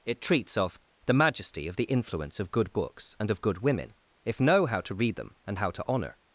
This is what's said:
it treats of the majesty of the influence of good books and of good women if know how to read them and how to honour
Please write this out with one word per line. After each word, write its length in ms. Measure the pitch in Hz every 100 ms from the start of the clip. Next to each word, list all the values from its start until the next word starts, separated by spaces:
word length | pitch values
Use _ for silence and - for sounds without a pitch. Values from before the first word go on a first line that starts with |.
it 160 | - 120
treats 360 | - 165 - 110
of 220 | 92 - _ _
the 80 | -
majesty 540 | 131 156 - - - 76
of 80 |
the 80 | 90
influence 540 | 123 127 - 85 73 -
of 140 | 95
good 200 | 117 104
books 440 | 104 69 - - -
and 100 | 107
of 120 | 101
good 160 | 110 90
women 360 | 131 110 62 _ _ _
if 160 | - -
know 260 | 131 196 156
how 140 | 104
to 120 | -
read 240 | 98 117 -
them 200 | 52 _ -
and 120 | 98
how 160 | 98
to 140 | - 90
honour 300 | 127 69 - _